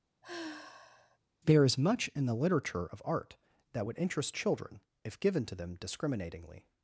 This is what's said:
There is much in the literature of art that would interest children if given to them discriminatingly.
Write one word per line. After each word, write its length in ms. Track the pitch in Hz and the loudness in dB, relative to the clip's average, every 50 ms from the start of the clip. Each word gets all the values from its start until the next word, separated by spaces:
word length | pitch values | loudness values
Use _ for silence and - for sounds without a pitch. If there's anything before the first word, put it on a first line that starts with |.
| _ _ _ _ _ - 349 339 330 311 302 302 - - - - - - - - _ _ _ _ _ _ _ _ _ | _ _ _ _ _ -14 -12 -10 -10 -10 -12 -14 -16 -18 -20 -20 -20 -20 -20 -20 _ _ _ _ _ _ _ _ _
There 200 | - 156 151 139 | 6 8 8 8
is 120 | 127 - | 8 6
much 300 | - 135 185 240 - - - _ | 4 4 2 2 2 0 -4 _
in 100 | 147 135 | -2 0
the 100 | 123 117 | 0 2
literature 500 | 113 143 185 185 143 - - - 90 87 | 2 2 2 2 2 0 -2 -4 -4 -4
of 180 | 78 - 104 - | -4 -8 -10 -4
art 320 | 143 165 - - _ - _ _ _ _ _ _ _ | -2 -2 -2 -4 _ -20 _ _ _ _ _ _ _
that 120 | - 117 | -6 -4
would 140 | 101 117 110 | -4 -4 -2
interest 380 | - 170 185 - 156 139 - - | -2 -2 0 0 -2 -4 -4 -6
children 480 | - - 214 156 113 - - - - _ _ _ _ _ | -2 0 0 0 0 -2 -12 -14 -18 _ _ _ _ _
if 140 | 113 - - | -10 -8 0
given 280 | - 196 190 156 113 | 0 2 2 2 -2
to 80 | - 98 | -2 -6
them 200 | 90 87 87 90 | -8 -8 -8 -8
discriminatingly. 920 | - - 98 - - - 151 131 104 87 82 78 85 82 78 87 90 _ _ _ _ | -10 -10 -10 -6 -4 -2 -2 -2 -2 -4 -6 -8 -12 -14 -16 -18 -20 _ _ _ _